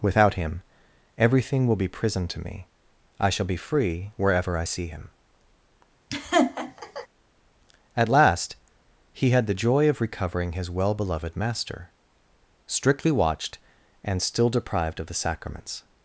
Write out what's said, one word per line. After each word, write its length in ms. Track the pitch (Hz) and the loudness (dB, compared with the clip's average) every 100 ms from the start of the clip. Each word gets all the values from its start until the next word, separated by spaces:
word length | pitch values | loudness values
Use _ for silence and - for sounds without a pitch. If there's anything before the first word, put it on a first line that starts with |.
Without 320 | 104 110 104 | 2 6 4
him 300 | - 80 82 - _ _ _ _ - | 4 -6 -6 -12 _ _ _ _ 2
everything 500 | 117 131 - 135 127 | 4 4 2 0 2
will 80 | |
be 120 | 101 92 | 2 0
prison 400 | - 110 95 87 | 0 -2 0 -4
to 120 | 80 | -6
me; 280 | 80 87 - _ _ _ _ _ | -10 -12 -16 _ _ _ _ _
I 100 | 98 | 0
shall 160 | - | 0
be 100 | 95 | -2
free 580 | 90 - 151 101 85 101 - | -4 -2 0 0 -2 -8 -2
wherever 400 | 98 90 90 85 | 2 2 0 -2
I 80 | |
see 240 | 85 - 85 | -4 -6 -8
him." 240 | 78 - _ _ _ _ _ _ _ _ _ _ - - 349 254 - - - - 554 - _ _ _ _ _ _ _ _ - | -10 -16 _ _ _ _ _ _ _ _ _ _ -10 2 2 2 -2 -12 -14 -16 -16 -16 _ _ _ _ _ _ _ _ -2
At 100 | 113 | 4
last 480 | 135 139 87 - - _ _ _ _ _ | 6 6 4 -6 -12 _ _ _ _ _
he 200 | - 127 | 0 4
had 140 | 127 | 4
the 160 | 110 95 | 2 0
joy 280 | 113 139 151 | 2 4 2
of 100 | 139 | 2
recovering 540 | 110 - 90 90 87 | -4 -2 -4 -2 -4
his 180 | 90 87 | -4 -4
well 220 | 90 98 | 0 0
beloved 420 | 107 98 80 82 | 0 -2 -2 -4
master, 560 | 82 110 117 - - 87 _ _ _ _ _ _ _ | -4 -4 -4 -8 -10 -14 _ _ _ _ _ _ _
strictly 460 | - - 131 - 165 | -8 0 0 2 2
watched 480 | 131 80 78 - - _ _ _ _ | 2 2 0 -8 -14 _ _ _ _
and 160 | - 92 | -4 -2
still 280 | - - 120 | -2 2 2
deprived 520 | 120 - 95 80 82 | 2 -2 -2 -2 -4
of 60 | 82 | -8
the 60 | |
sacraments. 680 | 85 85 80 - - - - _ _ | -4 -4 -4 -8 -12 -12 -14 _ _